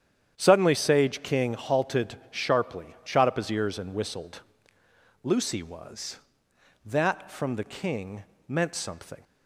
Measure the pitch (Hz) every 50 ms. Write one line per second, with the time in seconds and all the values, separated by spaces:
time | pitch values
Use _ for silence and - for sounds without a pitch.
0 | _ _ _ _ _ _ _ - - 180 196 196 185 170 147 - - - 151 143
1 | 139 135 - - - - 147 131 127 120 117 - - - 139 131 131 - - 131
2 | 113 - - - - - - - - - 135 123 117 - - 90 80 76 - -
3 | _ - - 139 131 123 - 120 104 104 110 107 107 101 95 104 92 92 95 104
4 | 104 - - 95 82 87 - - - _ _ _ _ _ _ _ _ _ _ _
5 | _ _ _ _ - 127 180 247 - - - 98 82 82 87 82 - - - -
6 | - - - - _ _ _ _ _ _ _ _ _ _ _ _ _ 107 113 147
7 | 160 185 185 - - - - - 151 131 123 107 104 - - - - 185 143 104
8 | 92 95 101 101 98 _ _ _ _ - 131 160 170 165 - - - - 85 82
9 | - - - - - _ _ _ _